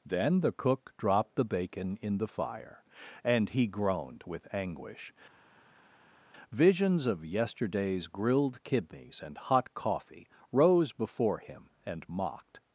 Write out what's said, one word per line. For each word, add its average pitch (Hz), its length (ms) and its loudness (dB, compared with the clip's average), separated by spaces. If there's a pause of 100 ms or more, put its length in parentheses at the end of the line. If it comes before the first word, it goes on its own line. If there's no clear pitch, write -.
Then 113 340 2
the 151 120 2
cook - 460 -2
dropped 101 380 2
the 131 100 2
bacon 95 560 -4
in 104 160 0
the 104 100 -2
fire, - 560 -8 (400)
and 120 280 2
he 123 160 2
groaned 92 600 -2
with 82 260 -8
anguish; - 600 -8 (1400)
visions 175 560 4
of 90 180 0
yesterday's 98 840 -2
grilled 123 560 0
kidneys 98 580 -4
and 78 160 -12
hot - 340 2
coffee - 540 -6 (240)
rose 165 420 4
before 107 460 0
him - 320 -18 (160)
and 82 220 -8
mocked. - 500 -6 (160)